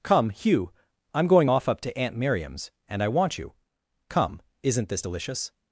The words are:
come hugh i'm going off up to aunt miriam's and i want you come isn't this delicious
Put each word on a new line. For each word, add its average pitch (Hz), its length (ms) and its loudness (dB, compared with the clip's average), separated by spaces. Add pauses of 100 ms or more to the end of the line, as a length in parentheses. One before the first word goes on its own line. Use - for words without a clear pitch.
come 127 280 2
hugh 110 400 0 (420)
i'm 160 140 0
going 170 220 6
off 127 200 2
up 120 140 -2
to - 160 -8
aunt 120 180 -4
miriam's 95 560 -4 (160)
and 104 160 -4
i 104 40 0
want 165 300 0
you - 160 -12 (540)
come - 340 -2 (220)
isn't 117 260 0
this 95 120 -4
delicious 90 520 -8 (200)